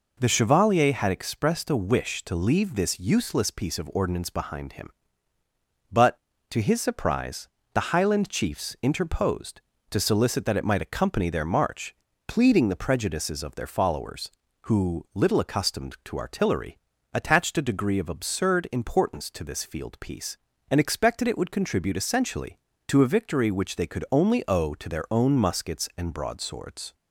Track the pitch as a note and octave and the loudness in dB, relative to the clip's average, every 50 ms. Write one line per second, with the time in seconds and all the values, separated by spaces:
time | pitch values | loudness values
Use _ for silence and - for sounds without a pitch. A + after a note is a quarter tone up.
0 | _ _ _ _ B2 A#2 - - A#2+ G#2 C#3 E3+ G#3 A3 G3+ E3+ D3 C#3+ C3+ - | _ _ _ _ 0 2 4 2 4 6 6 6 6 4 4 4 4 2 2 2
1 | - G2 F#2 - - - - _ - D3+ E3 - - - D#3 A2+ F#2 F#2 B2+ F#2+ | 0 0 0 0 -4 -10 -6 _ -2 -2 0 -2 -2 -2 -2 -2 2 2 2 2
2 | - - - - - - F#2 E2+ F2+ G#2+ D3 F#3+ G#3+ G3 C3+ G2+ F2 - - - | 2 -2 -10 -10 -6 -4 -2 0 2 2 2 2 0 0 0 -2 0 -2 -2 -4
3 | F2+ G2 F#3 A#3+ - - - A#2+ G2+ - _ - - E2 - - D#2+ D2 - G2 | 0 2 2 2 0 0 -2 0 0 0 _ -4 -6 -4 -4 -6 -8 -4 -2 0
4 | F#2+ F2+ F2+ F2 E2+ - _ G2 - - - C#2+ C#2+ C2+ - - - - _ _ | 0 0 0 -2 -4 -4 _ -6 -6 -6 -8 -10 -10 -12 -14 -16 -18 -18 _ _
5 | _ _ _ _ _ _ _ _ _ _ _ _ _ _ _ _ _ _ F#2+ A#2 | _ _ _ _ _ _ _ _ _ _ _ _ _ _ _ _ _ _ 4 6
6 | A#2+ A#2 - _ _ _ _ _ _ _ - A#2+ G2+ C#3 A3+ A#3 - B3 A#3+ - | 6 6 4 _ _ _ _ _ _ _ -2 0 2 2 2 2 0 -4 -4 0
7 | - E2+ C#2+ C2+ B1+ B1+ - - - _ _ _ _ _ _ G#2+ - - - F3 | 0 0 0 0 -4 -8 -10 -12 -14 _ _ _ _ _ _ -2 0 2 2 2
8 | F#3+ G#3 G#3 G#3 G3+ - - - - D#2+ D2 - - - - _ - B2+ D#3 - | 4 4 2 2 0 -2 -2 -2 -2 -2 -4 -6 -10 -12 -8 _ -2 0 0 0
9 | F3+ E3 - - G#3 D3+ - - - - - - _ _ _ _ _ _ - G#2 | -2 -2 0 0 0 -2 -2 -4 -8 -14 -16 -18 _ _ _ _ _ _ -2 -2
10 | - - A2 G#2 A#2 B2 - C3+ G#2 A#2 G#2 F#2+ - G#2 G#2 F2+ D#2+ _ - - | 2 2 4 4 4 2 0 -2 -2 0 0 0 2 0 0 0 -2 _ -2 -2
11 | F#3+ G3 - - F2+ E2+ D#2+ D#2+ D2+ D#2+ G2+ C#3 D3 - - - - - _ _ | -2 0 0 0 0 0 0 -2 -2 0 0 0 0 0 -4 -10 -14 -14 _ _
12 | _ _ _ _ _ - - A3 B3 C4 A#3+ F#3 B2 G2+ F2+ - - - C3+ B2+ | _ _ _ _ _ -4 0 4 4 6 6 6 4 2 0 -2 0 0 0 0
13 | G#2+ F2+ D2+ D#2 - - D#2+ C#2+ D#2 C#2+ - - - - - - F#2+ F#2 D#2+ C#2 | 0 -4 -4 -4 -6 -6 -6 -8 -8 -10 -8 -10 -12 -6 -2 0 0 2 0 -2
14 | A1+ - - - - - _ _ _ _ _ _ _ - A2+ G2+ F#2 F2+ E2+ D#2+ | -6 -10 -12 -12 -14 -14 _ _ _ _ _ _ _ 0 2 2 2 0 -2 -4
15 | - _ _ G2 C#3+ G3 A3 D3 G2 - - G#2 F#2+ - - - C2+ C2 - _ | -8 _ _ 0 2 4 4 2 0 0 -4 -2 -2 -2 -4 -6 -10 -10 -12 _
16 | _ - - C#2 - - - - G#3 A3 B2 C2+ - - - _ _ _ _ _ | _ -8 -8 -8 -8 -8 -2 0 0 2 2 -2 -4 -10 -16 _ _ _ _ _
17 | _ _ - E3 - - D#3 F3 - - - E3+ D3 B2 G2+ F2+ G2+ G2+ G2 G2 | _ _ -6 -6 2 4 4 4 4 2 -4 -2 -2 -2 -2 -2 0 0 0 0
18 | F2 E2 D#2+ D#2+ - - - - F#3 F#3+ F#3 F3 F3 - - B2 A#2 - - F#3 | -2 -4 -6 -8 -6 -8 -4 0 0 2 2 0 0 -2 -6 -4 -4 0 2 2
19 | F3 - - - - - _ - D#2 C#2+ C2+ - - - - D#2 C2 A#1+ - _ | 2 2 -4 -10 -12 -12 _ -12 -10 -8 -8 -8 -10 -8 -10 -10 -10 -10 -12 _
20 | - - - - - - - _ _ _ _ _ _ _ C3 D3 D3+ - - - | -12 -12 -12 -10 -10 -12 -12 _ _ _ _ _ _ _ 2 2 2 2 0 2
21 | - A#3 A#3 - B3 A#3+ - - F3+ C4 - G3+ F#3+ - - G2 E2 F#2+ F2 F#2 | 2 2 2 2 -2 -2 0 -2 -4 -2 -2 -4 -2 0 -2 -2 0 0 -2 -2
22 | - - - B3+ B3 - - D#2 C2 - - _ _ _ _ _ _ - - C#3 | -4 -2 0 0 -2 -2 -4 -8 -8 -8 -12 _ _ _ _ _ _ 2 4 6
23 | C3+ B2 E3+ A3+ - - - C#3 A#2 G#2+ F#2+ F#2+ F#2+ - - - F2 - - F#2 | 6 6 4 0 0 0 0 2 2 2 2 0 -2 -2 -2 -4 -4 -4 -4 -8
24 | - - C3 C#3+ F3 G#3+ A#3 B3 - - G2 F2 D#2+ D2+ D2+ - - - E2 D#2 | -2 2 2 4 4 4 2 0 2 2 2 2 2 0 -4 -8 -8 -6 -6 -6
25 | - _ A2 A2+ A#2+ C3+ C#3+ C3 G#2 F2 - - - F#2 E2 - - - _ - | -4 _ 0 2 4 4 4 4 4 2 0 -2 -6 -6 -6 -6 -8 -10 _ -6
26 | F2 E2+ D2+ D2+ C#2 A#1 A#1+ - - - - A#1 G1+ - _ - - - _ _ | -6 -6 -4 -4 -6 -6 -6 -8 -10 -10 -10 -12 -12 -14 _ -14 -16 -16 _ _
27 | _ _ | _ _